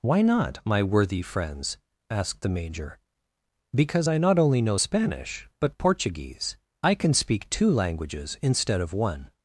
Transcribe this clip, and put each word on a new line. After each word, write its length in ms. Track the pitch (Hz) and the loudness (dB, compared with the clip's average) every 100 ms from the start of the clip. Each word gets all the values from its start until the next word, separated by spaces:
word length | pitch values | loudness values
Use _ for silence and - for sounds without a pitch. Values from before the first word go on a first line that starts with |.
"Why 180 | 117 180 | 2 2
not, 380 | 220 233 - - | 4 2 0 -4
my 160 | 107 104 | 0 2
worthy 400 | 98 104 98 95 | 4 4 2 -2
friends?" 560 | 92 98 80 71 67 - _ _ _ | -4 -4 -4 -6 -8 -10 _ _ _
asked 320 | 107 92 - | -4 -4 -4
the 80 | 98 | -4
Major. 480 | 90 82 80 71 - _ _ _ _ _ _ _ | -4 -4 -8 -10 -12 _ _ _ _ _ _ _
"Because 360 | 120 147 170 160 | 0 2 2 2
I 80 | 156 | 2
not 220 | 180 180 | 4 4
only 240 | 151 127 | 4 4
know 160 | 113 | 2
Spanish, 760 | 98 - 214 220 65 - - - _ | 0 0 0 0 -4 -10 -14 -16 _
but 160 | 147 - | -4 0
Portuguese. 800 | 180 165 - 80 65 - - - _ _ | 0 0 -2 -6 -12 -10 -10 -10 _ _
I 120 | 170 202 | 0 2
can 180 | 170 | 2
speak 360 | 139 - 110 - | 2 0 -2 -2
two 200 | - 220 | 0 2
languages 680 | 131 90 80 76 76 73 - | 2 0 -4 -6 -8 -10 -4
instead 400 | 139 123 - 95 | 0 0 0 -2
of 100 | 85 | -2
one." 380 | 95 110 73 69 _ | -2 -2 -4 -12 _